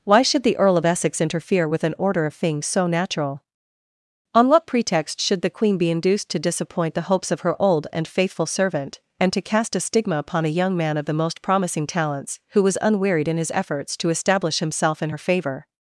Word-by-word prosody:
Why 210 +3 +7
should 295 +2 +3
the 230 -4 +2
earl 195 -2 +5
of 170 - +1
Essex 170 -1 +1
interfere 165 +2 0
with 160 +1 -2
an 165 -1 0
order 190 -4 +1
of 150 - -4
things 155 -4 -3
so 190 -4 +1
natural? 160 -5 -2 0.9
On 230 +2 +7
what 325 +3 +6
pretext 210 - -1
should 200 -4 +1
the 190 - 0
queen 210 0 +1
be 175 -2 +1
induced 185 +5 0
to 180 - -2
disappoint 170 -1 -3
the 175 -2 -4
hopes 185 -1 0
of 175 - -2
her 170 -2 -1
old 175 -7 +3
and 165 -1 -3
faithful 185 -3 -1
servant, 155 -7 -2 0.2
and 185 0 +3
to 195 0 -2
cast 215 +1 -1
a - - +1
stigma 195 -2 0
upon 160 +3 -3
a 155 +1 -1
young 185 +1 +1
man 155 -3 -1
of 150 - -4
the 160 - -3
most 160 +2 -3
promising 180 -5 0
talents, 150 -4 -4
who 205 -2 +3
was 195 -1 +2
unwearied 195 -7 +1
in 165 0 0
his 165 -1 -2
efforts 155 -7 -3
to 175 - -1
establish 170 0 +1
himself 155 -1 -1
in 155 - -3
her 150 - -6
favor? 165 -6 -2
175 Hz, 220 wpm, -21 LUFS, 160-195 Hz, 0.9 s, Why